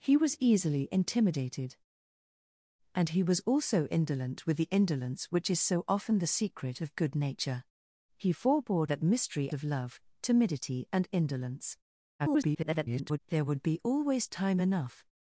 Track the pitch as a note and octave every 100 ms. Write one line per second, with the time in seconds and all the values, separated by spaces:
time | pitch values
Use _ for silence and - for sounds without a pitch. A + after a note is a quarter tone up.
0 | - D4 D#4 - B3+ G3+ D#3+ C#3+ C#3 F#3+
1 | F3+ A#3+ G#3 D3 B2+ - B2+ - _ _
2 | _ _ _ _ _ _ _ _ _ -
3 | E3 E3+ F3+ F3+ - C#4 - G3 D3 E3
4 | D3+ C3+ B2+ C3 - D#3 D#3+ G3 F#3+ C#3+
5 | B2 B2+ - F3 F3+ E3+ - F3 - G3+
6 | - G#3+ E3+ - A3 - C3 B2 D3+ -
7 | D#3 D3 C#3+ - - B2 - _ _ _
8 | _ _ F#3+ E3+ B3+ D4 B3 F3+ D3+ D3
9 | D#3+ B3 - D3+ C3+ C#3 D3 C#3 B2 -
10 | - _ - A#3+ A3 D3 - B2+ - F#3
11 | F#3 F#3 D3+ C3 B2+ C3 - - _ _
12 | _ _ D3+ C#4+ D#3+ D3+ D#3 D#3+ A#2+ B2
13 | - D3 _ D#3+ C#3+ C#3+ E3 D#3+ A#3 C#4
14 | C#4+ C4 - - G3 F#3 F#3 F#3+ B2+ -
15 | _ _